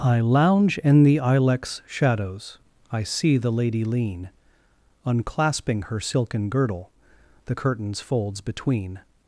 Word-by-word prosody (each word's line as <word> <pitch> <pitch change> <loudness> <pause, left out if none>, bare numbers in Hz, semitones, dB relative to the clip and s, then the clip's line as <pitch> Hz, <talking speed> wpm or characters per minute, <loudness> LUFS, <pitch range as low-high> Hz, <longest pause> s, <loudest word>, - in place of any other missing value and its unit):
I 120 -3 +3
lounge 160 - +4
in 145 0 +7
the 145 +1 +6
ilex 130 -1 +1
shadows, 105 -8 -2 0.3
I 110 -2 -3
see 145 - +1
the 120 -1 -1
lady 115 -1 -1
lean, 110 -6 -4 0.8
Unclasping 125 -1 -1
her 110 -2 -6
silken 110 0 -2
girdle, 105 -8 -2 0.6
The - - -4
curtain's 115 -6 -3
folds 100 -6 -4
between. 100 -3 -5
120 Hz, 125 wpm, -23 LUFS, 105-135 Hz, 0.8 s, in